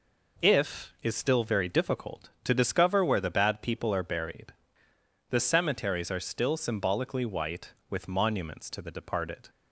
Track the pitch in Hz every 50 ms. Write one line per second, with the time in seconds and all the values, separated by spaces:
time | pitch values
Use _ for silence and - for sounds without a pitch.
0 | _ _ _ _ _ _ _ - - 190 208 143 147 - - - - - _ _
1 | - 117 107 - - - 127 123 113 107 110 101 92 90 - 143 - - - -
2 | - - - - - - _ _ _ - 123 123 123 - - - 175 180 196 202
3 | 185 151 123 101 92 90 85 98 101 107 107 - - - 113 - - 113 101 95
4 | 90 - 87 82 82 82 - - - - - _ _ _ _ _ _ _ _ _
5 | _ _ _ _ _ _ - 120 - - - 170 180 165 131 - - 101 92 87
6 | 87 - 92 90 - - - - 120 135 160 156 - - 113 101 101 95 98 113
7 | 127 - - 131 123 113 98 85 78 80 85 87 - - - _ _ _ 98 92
8 | - - 92 95 104 113 110 98 82 80 - - - - - - 87 98 82 -
9 | - - - 87 82 80 82 - - - _ _ _ _